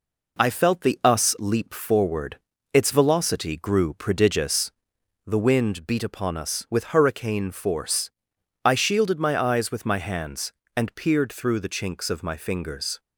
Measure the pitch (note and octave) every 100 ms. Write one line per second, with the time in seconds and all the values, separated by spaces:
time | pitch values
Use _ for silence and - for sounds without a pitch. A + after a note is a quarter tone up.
0 | _ _ _ - B2 - F3 F3+ C3 -
1 | B2+ A2+ - - G2+ A2+ - - - G#2+
2 | F#2 D#2+ C#2+ - _ _ _ C#3 - C3+
3 | C#3 E3 E3 G2+ E2 D2+ - G2+ E2 -
4 | - F2+ G#2+ F2+ C#2+ - - _ _ _
5 | _ _ - G#2+ A2+ C3 A2+ F2 D#2+ A#2
6 | A2 - F#2+ E2 D2+ - - A#2 - D#3+
7 | C#3+ - A#2 G#2 G2 - G2+ D#2+ C2 -
8 | - _ _ _ _ _ B2 C3 - G#3
9 | G#3 D#3+ D#3 B2+ B2 A#2+ A2 A#2 A2 G2
10 | F2 F2+ D#2 C#2+ - _ _ - A#2 -
11 | E3 D3+ C3 - B2 A2 F#2 - G2 E2
12 | - F2+ F2 D#2 - F#2 D#2+ C#2+ - -
13 | _